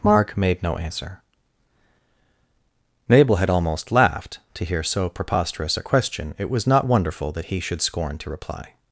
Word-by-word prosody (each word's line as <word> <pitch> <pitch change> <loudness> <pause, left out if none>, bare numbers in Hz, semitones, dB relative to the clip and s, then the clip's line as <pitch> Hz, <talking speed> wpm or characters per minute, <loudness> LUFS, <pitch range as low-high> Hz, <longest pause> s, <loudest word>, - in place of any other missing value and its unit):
Mark 105 0 +4
made 95 -2 0
no 85 -1 -2
answer. 95 +3 -8 1.9
Mabel 125 -3 +7
had 95 0 0
almost 85 -3 -1
laughed - - +3
to - - -6
hear 85 -2 -3
so 90 +2 -1
preposterous 80 -2 -2
a - - -6
question 75 -1 -1
it 100 - -5
was 120 -5 -2
not 135 +1 +4
wonderful 85 - 0
that 85 +3 -8
he 95 -2 -4
should 85 -1 -5
scorn 80 -3 -2
to - - -10
reply. - - -11
90 Hz, 160 wpm, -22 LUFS, 80-105 Hz, 1.9 s, Mabel